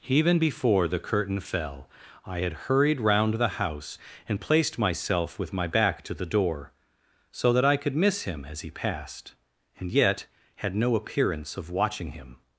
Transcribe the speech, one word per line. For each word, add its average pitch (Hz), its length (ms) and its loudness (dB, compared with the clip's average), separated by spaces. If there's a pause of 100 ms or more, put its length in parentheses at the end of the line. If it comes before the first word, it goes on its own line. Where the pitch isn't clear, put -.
Even 156 320 4
before 113 480 4
the 87 120 0
curtain 98 400 0
fell, 76 500 -6 (360)
I 92 140 -4
had 87 140 0
hurried 139 460 2
round 107 360 4
the 113 120 2
house 80 500 -4 (300)
and 104 140 -2
placed 156 360 2
myself 90 640 0
with 87 140 -4
my 90 140 0
back 98 380 0
to - 100 -8
the 85 120 -4
door, 82 460 0 (600)
so 123 200 2
that 127 120 4
I 143 120 4
could 139 200 -4
miss 190 280 0
him 76 200 -6
as 73 180 -8
he 80 80 -8
passed, - 640 -6 (440)
and 92 140 -6
yet 110 340 2 (300)
had 92 180 -4
no 117 220 2
appearance 98 600 -2
of 82 140 -8
watching 90 420 -2
him. 65 280 -16 (180)